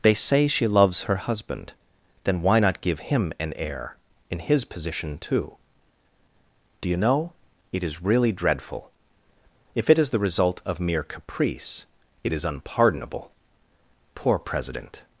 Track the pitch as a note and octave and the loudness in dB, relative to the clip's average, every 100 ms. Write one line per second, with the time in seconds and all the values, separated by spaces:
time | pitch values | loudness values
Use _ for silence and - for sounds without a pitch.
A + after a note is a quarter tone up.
0 | G#2+ G#2+ - C#3+ D3 - A2+ G#2 G2 F2+ | 4 4 2 4 2 0 2 4 4 4
1 | - F#2+ - A2+ - G#1+ - - _ _ | -2 -2 -2 -4 -4 -10 -10 -20 _ _
2 | _ _ - F#2 F2+ A2+ G2+ F2+ F2+ D#2 | _ _ -2 0 4 6 4 2 -2 -2
3 | - C#3 F2 - D#2 - D#2 C2+ B1 - | 0 0 0 -4 -6 -4 -6 -6 -10 -14
4 | _ _ _ F2 - C#3+ - F2 D#2+ - | _ _ _ -8 0 0 0 -6 -6 -4
5 | D#2+ D2 - B2+ - - _ _ _ _ | -6 -8 -2 -2 -2 -14 _ _ _ _
6 | _ _ _ _ _ _ _ _ F#2 F2 | _ _ _ _ _ _ _ _ -2 0
7 | A2 C#3 E3+ _ _ _ _ F#2 F2 D#2 | 2 0 -2 _ _ _ _ -4 -4 -4
8 | F2+ A#2+ A#2+ F#2 E2+ C#2+ - A#1 - _ | 0 2 2 2 0 0 -4 -12 -12 _
9 | _ _ _ _ _ _ _ A#2+ A2 D#3+ | _ _ _ _ _ _ _ -4 4 4
10 | C#3+ A2 G2 - F2+ F2+ - E2+ F2 E2 | 4 0 0 2 2 0 -6 -4 -2 -2
11 | - - - - C3+ B1 - - - _ | -4 -14 -14 -2 -2 -2 -6 -6 -8 _
12 | _ _ - D#2+ E2 C#2+ - - A#2 D2+ | _ _ -4 -2 -2 -4 -6 4 4 4
13 | B1 - - _ _ _ _ _ _ _ | -8 -10 -12 _ _ _ _ _ _ _
14 | _ - C3 G2+ - D2+ C2 A#1 G1+ - | _ -4 0 0 0 -4 -4 -8 -10 -18
15 | - _ | -20 _